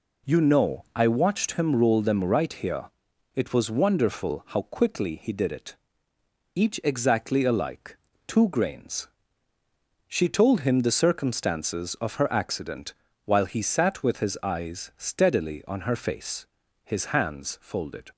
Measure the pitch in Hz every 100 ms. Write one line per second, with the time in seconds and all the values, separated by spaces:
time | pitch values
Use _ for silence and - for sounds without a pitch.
0 | _ _ - 165 151 147 92 67 - -
1 | 117 120 180 196 - - 165 127 117 110
2 | 107 104 90 127 160 - 95 69 - _
3 | _ _ _ - 123 123 107 113 196 185
4 | 110 - 90 73 - 104 - - 240 -
5 | 92 80 - 98 90 69 - - _ _
6 | _ _ _ _ _ - 220 - 151 127
7 | 127 113 - 135 127 113 69 64 - -
8 | _ _ - 220 220 131 87 65 - -
9 | - _ _ _ _ _ _ _ _ _
10 | _ - 180 - 240 220 131 127 120 -
11 | 170 175 135 - 98 80 - 87 87 -
12 | 113 - 143 110 - - 80 67 71 _
13 | _ _ - 101 98 117 101 - 180 -
14 | 123 - 104 - 98 85 85 90 - _
15 | - - 185 120 80 76 - 98 87 120
16 | - 60 - - - _ _ _ _ 101
17 | - 147 87 71 69 - - 98 76 -
18 | -